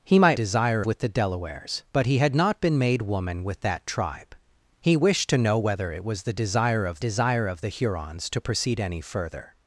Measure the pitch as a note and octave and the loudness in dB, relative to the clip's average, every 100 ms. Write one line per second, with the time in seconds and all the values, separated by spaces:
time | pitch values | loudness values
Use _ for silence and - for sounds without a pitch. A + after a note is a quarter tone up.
0 | - F#3+ F3+ B2 G#2+ A2 A#2 A2 G#2 - | 6 6 6 4 0 0 2 2 0 0
1 | B2 G#2+ G2 F2+ E2+ D2 - - _ C#3 | 0 0 0 -2 -6 -10 -10 -12 _ 0
2 | B2 C3+ D3 C3+ F#3+ G#3 F3 D3 B2+ B2 | 2 2 2 2 0 0 0 2 2 0
3 | G2+ G2+ F2+ F2 F#2 F#2+ G#2+ E2+ - - | 0 -2 -2 -4 -6 -4 -4 -4 -6 -4
4 | F2 C#2 - - _ _ _ _ E3+ D#3+ | -4 -6 -18 -20 _ _ _ _ 2 4
5 | F#3 F3+ - C3+ A2+ A2 G#2+ G2+ F#2 D#2+ | 4 2 0 2 2 2 0 -2 -4 -6
6 | G2+ G2+ - G#2+ G#2+ A2 A#2 A2+ F#2 E2+ | -6 -6 -6 -4 -2 0 2 0 -2 -4
7 | A#2+ G#2 A#2+ A#2+ G#2 F2+ G#2+ - A#2+ F2 | -4 0 0 0 -2 -4 -8 -2 -2 -2
8 | D2+ E2 - B2+ - A2 C3 A2+ F#2+ E2+ | -8 -10 -6 -6 -2 -2 -2 -2 -2 -4
9 | - G#2 E2 C#2 - _ | -6 -6 -6 -8 -16 _